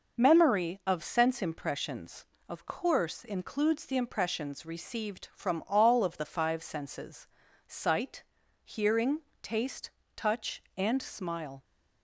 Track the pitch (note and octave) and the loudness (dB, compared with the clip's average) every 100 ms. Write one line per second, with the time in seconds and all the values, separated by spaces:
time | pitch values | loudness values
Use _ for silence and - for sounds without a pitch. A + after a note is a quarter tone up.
0 | _ - C4 E4 D#4+ G3 E3+ F#3+ - F3 | _ 4 6 8 8 4 0 -2 -2 -2
1 | - - B3 B3 F3 D#3+ E3+ C#3+ - A#2+ | 0 4 4 4 -4 -2 -4 -4 -4 -6
2 | E2+ - - _ - E3+ - - F4 C#4 | -10 -16 -20 _ -12 -12 -10 -2 2 2
3 | E3 - - F#3+ - - D4+ D#4 - C4 | 0 -6 -6 -6 -4 0 2 2 0 -2
4 | A#3+ - F3 - D3 C#3 D#3+ E3+ - A#3 | -2 -2 -2 -2 -6 -8 -10 -10 -6 -6
5 | G#3+ F#3 - - G3 E3+ - G3+ A3+ B3 | -6 -8 -16 -6 -2 -2 0 4 6 6
6 | F#3+ - D3+ - D#3+ E3 - D3+ C#3+ - | 2 -2 -4 0 0 0 -4 -8 -6 -8
7 | - - - _ _ _ _ - F#3 D#3+ | -10 -14 -20 _ _ _ _ -4 0 0
8 | B3+ - _ _ _ _ - - G#3 A3+ | -2 -10 _ _ _ _ -12 0 2 4
9 | B3 D#4 _ _ - A3 C4 - - _ | 2 0 _ _ -4 -2 -2 -6 -14 _
10 | _ - G#3+ A#3 - - _ - G3 B3+ | _ -2 0 0 -4 -10 _ -4 0 0
11 | - - F3 E3+ D3+ C3+ _ _ _ _ | -4 -6 -4 -4 -6 -10 _ _ _ _